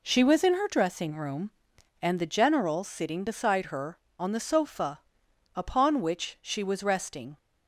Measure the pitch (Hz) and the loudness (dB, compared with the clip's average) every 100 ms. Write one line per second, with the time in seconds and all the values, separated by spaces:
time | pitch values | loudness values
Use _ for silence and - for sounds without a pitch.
0 | - 247 254 311 370 359 415 294 185 - | 2 4 6 6 6 2 2 2 0 0
1 | 160 156 147 139 202 _ _ _ _ _ | -6 -4 -6 -6 -8 _ _ _ _ _
2 | 170 180 165 - 254 311 175 156 196 - | -2 -2 -2 2 4 4 2 -2 -4 -6
3 | 160 165 202 - 220 190 165 139 143 - | -6 -4 -6 -2 0 0 -2 -6 -8 -12
4 | _ - 180 226 - 320 302 - 156 143 | _ -6 -4 -4 0 0 0 -4 -6 -6
5 | _ _ _ _ _ - 180 262 285 285 | _ _ _ _ _ -10 -2 2 2 2
6 | 165 175 - - - - 190 190 196 190 | 0 -4 -8 -12 -8 -6 -4 -2 0 -2
7 | - 151 123 147 _ _ | -4 -12 -14 -16 _ _